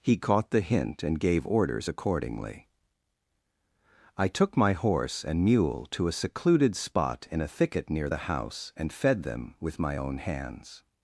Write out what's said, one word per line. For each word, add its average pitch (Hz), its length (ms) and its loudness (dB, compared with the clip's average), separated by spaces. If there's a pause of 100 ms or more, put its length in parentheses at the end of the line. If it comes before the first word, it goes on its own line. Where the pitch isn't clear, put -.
He 120 140 4
caught 104 320 2
the 113 120 4
hint 82 420 0
and 78 160 0
gave 85 260 2
orders 85 420 0
accordingly. 60 840 -4 (1500)
I 95 120 2
took - 280 0
my 101 160 6
horse 87 520 0
and 82 200 0
mule 101 480 2
to 87 160 -2
a 85 60 -2
secluded 143 640 2
spot - 540 -2
in 80 120 -2
a 78 60 -2
thicket - 420 -2
near 76 200 -2
the 71 220 -4
house 64 480 -6
and 80 160 -4
fed 127 300 0
them 60 360 -8
with 80 200 -6
my 71 180 -2
own 67 240 -4
hands. 65 680 -8 (180)